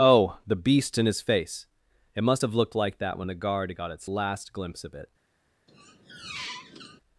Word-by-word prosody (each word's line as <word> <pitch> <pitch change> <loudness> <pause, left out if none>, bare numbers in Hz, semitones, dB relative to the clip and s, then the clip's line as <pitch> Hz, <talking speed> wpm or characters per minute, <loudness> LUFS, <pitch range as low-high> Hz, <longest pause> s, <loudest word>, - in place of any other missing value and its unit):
Oh, 125 -9 +8
the - - +2
beast 135 +8 +3
in 115 - +4
his 105 -4 +2
face! - - 0 0.5
It 105 - -1
must 130 +3 +4
have 125 -5 0
looked 115 -2 +2
like 105 -3 -1
that 95 -1 -4
when 95 - -6
the 95 - -5
guard 95 0 -2
got 85 0 -7
its 80 +4 -11
last 100 0 -3
glimpse 90 -3 -8
of - - -13
it. - - -15
100 Hz, 175 wpm, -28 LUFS, 95-115 Hz, 0.5 s, Oh